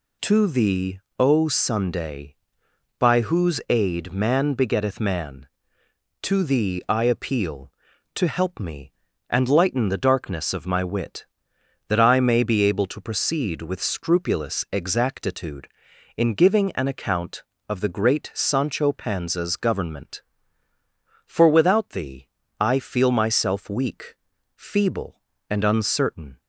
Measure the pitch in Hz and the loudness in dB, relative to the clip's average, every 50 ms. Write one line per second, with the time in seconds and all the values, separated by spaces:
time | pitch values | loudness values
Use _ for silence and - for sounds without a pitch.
0 | _ _ _ _ - - 202 220 214 190 135 127 110 101 95 92 92 92 92 98 | _ _ _ _ 0 2 2 4 4 2 2 2 2 4 2 0 -2 -4 -6 -8
1 | _ _ _ - 127 139 151 160 160 156 - - - - 117 104 98 90 82 87 | _ _ _ 2 4 4 4 4 2 0 -2 -2 -2 -2 0 0 0 0 -2 -4
2 | 80 78 73 71 71 71 _ _ _ _ _ _ _ _ _ _ _ _ _ _ | -4 -6 -8 -10 -12 -14 _ _ _ _ _ _ _ _ _ _ _ _ _ _
3 | 127 120 120 120 113 101 160 175 175 175 156 - - - 123 117 104 92 85 85 | 4 4 4 4 2 2 0 2 2 0 -2 -4 -2 0 0 2 2 0 -2 -4
4 | 80 82 87 98 104 113 127 135 139 147 139 120 135 107 120 107 98 104 - - | -6 -6 -4 -2 0 2 2 2 0 0 0 0 0 0 0 -2 -2 -4 -4 -2
5 | 113 101 92 87 78 73 67 67 65 _ _ _ _ _ _ _ _ _ _ _ | -2 -2 -2 -2 -4 -8 -12 -16 -20 _ _ _ _ _ _ _ _ _ _ _
6 | _ _ _ _ - - 196 196 185 131 139 123 107 95 90 90 - - 107 110 | _ _ _ _ -4 -2 0 0 0 0 0 0 2 0 -2 -4 -4 -4 -2 0
7 | 117 123 117 _ - - 139 123 98 80 73 67 69 - _ _ _ _ _ _ | 0 0 0 _ -4 -4 -2 -2 -2 -4 -6 -10 -14 -18 _ _ _ _ _ _
8 | _ _ _ - 185 156 - - 185 180 _ - 101 85 76 71 64 - _ _ | _ _ _ -2 -2 -2 0 -2 -2 -2 _ -6 -8 -8 -8 -10 -14 -18 _ _
9 | _ _ _ _ _ _ - 127 131 120 139 160 185 - - 131 113 98 98 90 | _ _ _ _ _ _ 0 0 2 4 4 4 4 4 2 0 0 0 0 2
10 | - 131 131 131 - - 92 80 - - - 87 78 90 92 90 92 90 92 98 | 2 2 2 2 0 -4 -6 -4 -4 -6 -6 -6 -4 -2 -2 -2 -2 -2 -4 -6
11 | 82 - _ - - _ _ _ _ _ _ _ _ _ _ _ _ _ 107 104 | -6 -6 _ -18 -18 _ _ _ _ _ _ _ _ _ _ _ _ _ 2 4
12 | 113 120 127 131 127 123 117 117 120 107 113 104 101 101 101 95 101 92 - 101 | 6 6 6 4 4 4 4 2 2 2 2 4 4 2 2 0 -2 -4 -4 -12
13 | - - 107 - - - 170 160 131 98 82 76 82 78 92 - - - - - | -8 -6 -6 -4 -4 -4 -2 -2 -2 -4 -4 -6 -6 -8 -6 -6 -4 -6 -6 -6
14 | - - 170 180 180 127 95 80 76 69 - - - _ - 101 85 87 87 117 | 0 2 2 2 _ 0 -2 -2 -2 -6 -6 -8 -6 _ -4 -4 -4 -2 0 0
15 | 123 131 - - - 98 - - - 80 71 69 - _ _ _ _ _ _ _ | 0 0 -2 -4 -6 -6 -6 -4 -8 -8 -8 -10 -14 _ _ _ _ _ _ _
16 | _ _ _ - 120 120 104 - 165 190 185 208 196 196 - - 131 139 135 - | _ _ _ 0 0 0 4 4 4 4 4 2 0 0 -2 -2 -4 -4 -4 -6
17 | - 117 95 87 85 87 - - _ _ _ _ _ - 107 92 104 98 90 104 | -4 -2 -2 -2 -2 -6 -10 -16 _ _ _ _ _ -8 -6 -4 -4 -4 -2 2
18 | 98 123 143 151 - - - - - - - 135 143 151 - - 147 143 139 - | 2 2 2 2 -4 -10 -8 -6 -4 -2 0 0 -2 -2 -2 0 0 0 0 -2
19 | - 120 104 92 87 85 - 87 85 85 82 - - 117 110 95 90 82 78 71 | -4 -4 -4 -2 -4 -4 -4 -4 -4 -4 -6 -2 -2 -2 0 0 -2 -4 -6 -10
20 | 67 _ - - _ _ _ _ _ _ _ _ _ _ _ _ _ _ _ _ | -12 _ -20 -20 _ _ _ _ _ _ _ _ _ _ _ _ _ _ _ _
21 | _ _ _ _ _ _ - - 165 160 151 165 147 175 202 220 220 _ - 98 | _ _ _ _ _ _ 2 4 6 6 8 6 6 6 2 2 -2 _ -8 -8
22 | 80 67 65 65 - _ _ _ _ _ _ _ 104 113 131 135 - - - 127 | -8 -8 -12 -16 -18 _ _ _ _ _ _ _ 0 2 2 0 -2 -2 0 2
23 | 127 127 127 117 110 110 110 - - 104 95 101 _ - 101 117 135 110 - _ | 2 4 4 2 2 0 0 0 0 0 -2 -2 _ -6 -4 -4 -4 -4 -6 _
24 | - - _ _ _ _ _ _ _ _ _ _ - - - 208 208 190 104 87 | -18 -20 _ _ _ _ _ _ _ _ _ _ -20 -2 0 0 0 2 0 -4
25 | 69 69 _ _ _ _ _ _ _ _ 104 104 101 104 107 113 107 - - - | -8 -8 _ _ _ _ _ _ _ _ -2 0 2 2 2 2 0 -2 -2 0
26 | 139 120 _ - 78 69 65 _ _ | -2 -2 _ -6 -14 -14 -14 _ _